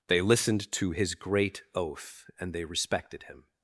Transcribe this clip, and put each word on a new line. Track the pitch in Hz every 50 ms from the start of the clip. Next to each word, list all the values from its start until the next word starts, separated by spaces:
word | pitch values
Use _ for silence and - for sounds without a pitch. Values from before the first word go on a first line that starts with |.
| _
They | - 90 87
listened | 92 104 120 117 - - 110 101 98 - -
to | - 104 92
his | 82 85 101 87 -
great | - - 90 98 101 101 98 - - - _ -
oath | 92 87 78 69 - - - - - - - _ -
and | 90 90 80
they | 85 85
respected | 78 85 - - - - 87 - - - - -
him. | - 71 65 _ _ _ _